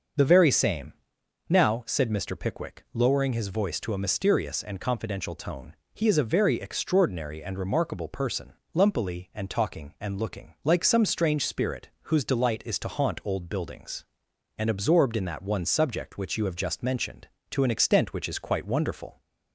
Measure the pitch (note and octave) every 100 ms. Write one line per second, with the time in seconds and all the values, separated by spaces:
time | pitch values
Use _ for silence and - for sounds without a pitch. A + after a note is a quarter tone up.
0 | _ - C#3 F3+ E3 - A#2 D#2 C#2 -
1 | _ _ _ _ _ F3+ B2 A2+ - -
2 | A#2+ G#2 - - A#2 - C#2 - _ A2+
3 | B2 C#3 C3+ A#2 G2 G#2 G2 - - G2
4 | G2 - G3 D#3 D2 - - G2 - A#2+
5 | G#2 G2 - F2 - C#2+ C#2+ - _ -
6 | A3 D#3 A2+ E3+ G3+ A#2 G2 - - F#3+
7 | D#3+ F2 D2+ D#2 D#2+ F#2+ F#2+ C3+ E3 F#2+
8 | D#2+ - C3+ - B1+ - _ D#3+ G3+ C3
9 | F#2+ F2+ F2+ - G2 - G#2+ - D2 _
10 | G2+ G2 G#2+ - - _ C#3 F3 - A#3
11 | G#3 - D#3+ D3+ - - G2+ C2 - _
12 | - D#3 B2 A#2+ B2 A2 A#2 - A2+ -
13 | C3 F2 G#2 F#2+ E2+ G2+ D#2+ A1+ - -
14 | _ _ _ _ _ - A2 G2 G#2+ F3
15 | C3+ A2 F2+ D#2 F#2+ G2+ E2+ - D#3 F2+
16 | C2+ - F#2+ - G2+ F2 F2+ - B2 B2+
17 | - - - _ _ - C3 A2+ - G3
18 | A#2 F2+ - - - F2+ F#2+ C3 C3+ E2
19 | - - _ _ _